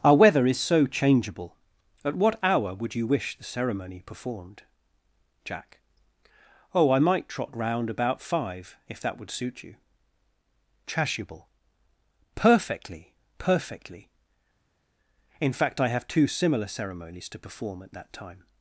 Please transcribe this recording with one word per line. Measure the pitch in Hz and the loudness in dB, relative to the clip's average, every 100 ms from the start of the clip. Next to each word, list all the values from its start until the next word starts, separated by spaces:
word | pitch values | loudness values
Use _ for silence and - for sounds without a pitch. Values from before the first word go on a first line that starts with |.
Our | 147 | 8
weather | 147 214 151 127 | 8 8 8 2
is | 123 | 0
so | - 165 131 | 2 2 2
changeable. | - 139 131 107 98 87 _ _ _ _ _ | 2 4 4 2 -10 -14 _ _ _ _ _
At | 143 | -6
what | 170 214 220 | 0 0 2
hour | 185 180 101 | 0 0 -2
would | 95 113 | -6 -6
you | 117 | -4
wish | 113 139 - - | 0 -2 -2 -12
the | |
ceremony | - 123 123 101 92 90 | -12 -6 -4 -4 -8 -14
performed? | - 104 127 110 90 104 _ _ _ _ _ _ _ _ | -16 -12 -10 -10 -12 -20 _ _ _ _ _ _ _ _
JACK. | - 87 - _ _ _ _ _ _ _ _ _ _ | -14 -14 -14 _ _ _ _ _ _ _ _ _ _
Oh, | 185 147 | 2 4
I | 135 | 6
might | 160 185 - | 4 2 -4
trot | - - | -8 -8
round | 113 113 117 113 | -4 -4 -2 -4
about | 104 120 - | -2 -2 -2
five | - 165 107 92 90 - _ | -4 -4 -4 -10 -14 -20 _
if | - | -8
that | 120 - | -8 -8
would | 101 | -12
suit | - 123 - | -6 -8 -8
you. | - - _ _ _ _ _ _ _ _ _ _ - | -20 -20 _ _ _ _ _ _ _ _ _ _ -8
CHASUBLE. | - 143 - 98 80 _ _ _ _ _ _ _ _ _ - | -4 -4 -4 -8 -14 _ _ _ _ _ _ _ _ _ 2
Perfectly, | 226 233 - 98 - 80 - _ _ _ | 6 6 2 -8 -8 -16 -18 _ _ _
perfectly! | - 180 - 101 - 87 - _ _ _ _ _ _ _ _ _ _ _ _ _ | 0 0 0 -14 -14 -18 -20 _ _ _ _ _ _ _ _ _ _ _ _ _
In | 143 | -2
fact | - 143 - | 0 -2 0
I | 127 | 0
have | 120 - | 0 0
two | 165 143 | 2 2
similar | - 175 127 98 | 2 0 0 -2
ceremonies | - 101 90 82 90 - | -6 -8 -8 -12 -14 -14
to | - | -16
perform | 95 - 107 92 | -16 -10 -8 -8
at | 95 | -14
that | 90 - | -16 -16
time. | - 95 92 _ _ | -16 -16 -16 _ _